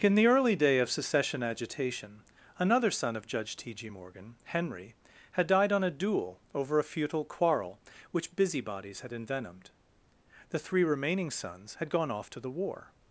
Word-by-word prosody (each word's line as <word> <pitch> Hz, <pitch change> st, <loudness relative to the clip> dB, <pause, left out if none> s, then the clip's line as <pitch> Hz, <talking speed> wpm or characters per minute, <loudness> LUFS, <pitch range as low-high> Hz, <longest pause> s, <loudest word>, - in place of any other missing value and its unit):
In 205 Hz, -1 st, +6 dB
the 215 Hz, +2 st, +8 dB
early 245 Hz, -2 st, +7 dB
day 145 Hz, -6 st, +5 dB
of 125 Hz, -, +2 dB
Secession 140 Hz, -3 st, +1 dB
agitation, 115 Hz, -2 st, -4 dB, 0.3 s
another 225 Hz, +5 st, +4 dB
son 120 Hz, -, -1 dB
of 110 Hz, 0 st, -8 dB
Judge 110 Hz, -1 st, -4 dB
T. 120 Hz, -2 st, -10 dB
G. 110 Hz, +1 st, -10 dB
Morgan, 95 Hz, +3 st, -16 dB
Henry, 115 Hz, -, -4 dB, 0.4 s
had 180 Hz, -1 st, +1 dB
died 200 Hz, +2 st, +6 dB
on 200 Hz, -1 st, +4 dB
a 180 Hz, -, +2 dB
duel 145 Hz, -, -2 dB, 0.2 s
over 145 Hz, +2 st, +1 dB
a 150 Hz, -, +3 dB
futile 155 Hz, -1 st, -2 dB
quarrel 150 Hz, -, 0 dB, 0.3 s
which 175 Hz, 0 st, -3 dB
busybodies 105 Hz, -, -1 dB
had 125 Hz, -2 st, -12 dB
envenomed. 115 Hz, -6 st, -7 dB, 0.8 s
The -, -, -1 dB
three 185 Hz, -1 st, +2 dB
remaining 155 Hz, +3 st, 0 dB
sons 100 Hz, -1 st, -7 dB
had 165 Hz, -, -4 dB
gone 165 Hz, -2 st, 0 dB
off 105 Hz, -, -5 dB
to -, -, -11 dB
the 130 Hz, -, -7 dB
war. 185 Hz, +8 st, -6 dB
140 Hz, 175 wpm, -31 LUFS, 110-175 Hz, 0.8 s, the